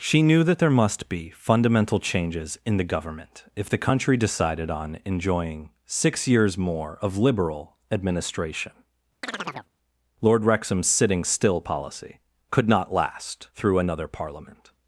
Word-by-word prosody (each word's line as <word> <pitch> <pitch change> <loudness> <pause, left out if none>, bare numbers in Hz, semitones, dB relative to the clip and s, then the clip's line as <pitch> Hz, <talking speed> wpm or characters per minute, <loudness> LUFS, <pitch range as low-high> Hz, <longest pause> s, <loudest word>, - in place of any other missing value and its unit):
She 155 0 +4
knew 160 +1 +6
that 180 0 +3
there 165 -3 +4
must 110 -5 +2
be 85 -4 -7
fundamental 115 0 +2
changes 85 -5 -3
in 110 -3 0
the 90 -3 -3
Government 80 0 -7
if - - -7
the - - +1
country 130 +1 +2
decided 80 -7 -1
on 75 0 -7
enjoying 85 -5 -3 0.2
six 160 -4 0
years 110 -7 +4
more 80 -4 -4
of 100 -1 -2
Liberal 90 - 0
administration: 95 -5 -3 1.5
Lord 110 0 +4
Wrexham's 110 -6 +1
sitting 90 -3 +4
still - - +2
policy - - -8 0.3
could - - +2
not - - +3
last - - -4
through 95 -2 +1
another 80 -3 -2
Parliament. - - -13
95 Hz, 135 wpm, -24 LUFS, 80-115 Hz, 1.5 s, knew